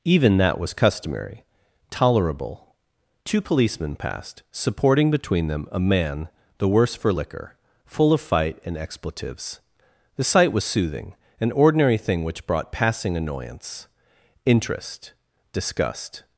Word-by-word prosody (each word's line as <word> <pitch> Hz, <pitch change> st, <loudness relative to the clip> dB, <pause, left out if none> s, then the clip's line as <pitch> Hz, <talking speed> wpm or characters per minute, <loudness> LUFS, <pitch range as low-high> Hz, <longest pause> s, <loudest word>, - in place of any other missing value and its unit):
Even 150 Hz, -, +5 dB
that 95 Hz, -3 st, +3 dB
was -, -, -5 dB
customary, -, -, -1 dB, 0.5 s
tolerable. 110 Hz, -, 0 dB, 0.5 s
Two 215 Hz, -, 0 dB
policemen 110 Hz, -, 0 dB
passed, -, -, -9 dB
supporting 145 Hz, +3 st, +2 dB
between 95 Hz, -, 0 dB
them 75 Hz, -1 st, -5 dB
a -, -, -4 dB
man 85 Hz, -5 st, 0 dB, 0.3 s
the 100 Hz, -, 0 dB
worse 115 Hz, +4 st, +3 dB
for 115 Hz, -3 st, 0 dB
liquor, 90 Hz, -, -7 dB, 0.3 s
full 155 Hz, 0 st, +3 dB
of 155 Hz, -, +3 dB
fight 80 Hz, 0 st, -1 dB
and 85 Hz, -1 st, -6 dB
expletives; 80 Hz, -, -9 dB, 0.6 s
the 135 Hz, -, -2 dB
sight 175 Hz, +5 st, +5 dB
was 105 Hz, -3 st, 0 dB
soothing, 85 Hz, -, -3 dB, 0.3 s
an 115 Hz, +1 st, +1 dB
ordinary 145 Hz, -3 st, +5 dB
thing 95 Hz, -6 st, -2 dB
which 80 Hz, +1 st, -8 dB
brought -, -, -2 dB
passing 115 Hz, -5 st, -1 dB
annoyance, 70 Hz, -7 st, -8 dB, 0.6 s
interest, 115 Hz, -3 st, 0 dB, 0.4 s
disgust. -, -, -4 dB
105 Hz, 130 wpm, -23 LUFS, 80-130 Hz, 0.6 s, Even